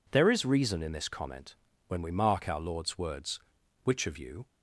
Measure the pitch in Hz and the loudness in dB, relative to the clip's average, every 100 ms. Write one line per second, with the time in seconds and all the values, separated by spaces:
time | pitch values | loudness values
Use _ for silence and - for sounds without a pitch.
0 | _ 131 180 240 131 139 127 90 80 78 | _ 6 6 4 4 4 4 0 -2 -4
1 | - - 69 67 - - _ _ _ 92 | -6 -6 -8 -8 -16 -20 _ _ _ -6
2 | 85 90 110 95 - 78 85 82 80 - | -2 2 4 2 0 -4 -4 -6 -6 -6
3 | 85 69 71 - _ _ _ _ - 127 | -6 -6 -8 -10 _ _ _ _ -2 -2
4 | 90 71 64 82 - _ | -2 -6 -12 -14 -16 _